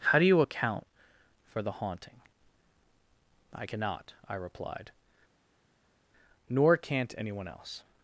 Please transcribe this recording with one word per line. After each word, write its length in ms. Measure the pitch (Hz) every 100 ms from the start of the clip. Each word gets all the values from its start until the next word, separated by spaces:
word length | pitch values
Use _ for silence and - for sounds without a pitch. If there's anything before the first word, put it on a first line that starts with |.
How 180 | - 151
do 60 |
you 160 | 180 180
account 460 | 139 - 117 101 - _ _ _ _ _ _
for 140 | 110
the 100 | 104
haunting?" 500 | 95 104 95 - - _ _ _ _ _ _ _ _ _ _ _ _ _
"I 120 | -
cannot," 500 | 104 107 107 78 - - -
I 60 |
replied, 560 | 98 90 - - - 101 _ _ _ _ _ _ _ _ _ _ _ _ _ _ _ _
"nor 280 | 127 151 165
can't 360 | - 135 123 -
anyone 300 | 110 101 92
else. 360 | - - - _ _